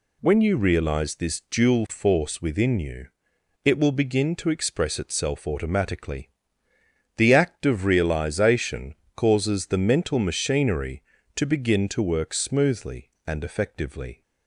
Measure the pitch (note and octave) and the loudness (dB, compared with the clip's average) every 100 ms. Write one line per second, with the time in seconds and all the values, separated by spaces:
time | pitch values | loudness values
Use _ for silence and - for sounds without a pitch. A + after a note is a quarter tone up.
0 | _ _ G#3+ A3 G#3+ E3 G2 E2 D#2 D2+ | _ _ 2 4 4 4 4 4 2 0
1 | D2+ - E2+ - _ - B2 A#2+ G#2+ - | -2 -4 -6 -6 _ 2 4 4 0 -2
2 | G2+ F2+ D2 - D#2+ D#2+ B2+ A2+ C#2+ B1+ | 2 2 0 -6 -4 0 0 0 -4 -10
3 | - _ _ _ _ _ C#3 C#3 D3 C3+ | -16 _ _ _ _ _ 0 2 2 0
4 | C3+ B2+ D3 E3+ E3 D#3 - - D#2 - | -2 0 -2 -2 -4 -4 -6 -4 -4 -4
5 | - - D2+ C#2+ D2+ D2 D#2+ G2 F#2+ F#2 | -8 -4 -4 -4 -6 -6 -4 -4 -4 -8
6 | - C2+ - _ _ _ _ _ _ _ | -10 -12 -12 _ _ _ _ _ _ _
7 | _ - A2+ C3 F3 _ C#3+ A2 G2 F2+ | _ 0 6 6 4 _ -2 0 2 4
8 | E2+ D#2+ D#2 D2+ A2 A#2+ - A#1 B1+ - | 4 0 -2 2 2 2 -2 -8 -12 -16
9 | _ - A2+ G#2+ G2+ G2 - F#2+ F#2+ C#3+ | _ -2 2 2 0 -4 -2 0 2 2
10 | - C3+ F#2 - - C#3 C3+ D#2+ C2 C2 | 0 -2 -2 -4 -2 0 0 -2 -6 -12
11 | _ _ _ - C#3+ D3+ A#2+ G2+ G2 - | _ _ _ -6 -2 -2 2 0 0 -2
12 | F#2+ D#2+ D#2+ - - C3+ C#3+ A#2+ - B1+ | -2 -2 -2 -6 -4 0 0 -2 -8 -14
13 | - _ - D#2 D2 - G2+ - C#2+ D2 | -16 _ -8 -6 -6 -4 -6 -4 -8 -8
14 | B1+ - _ _ | -12 -14 _ _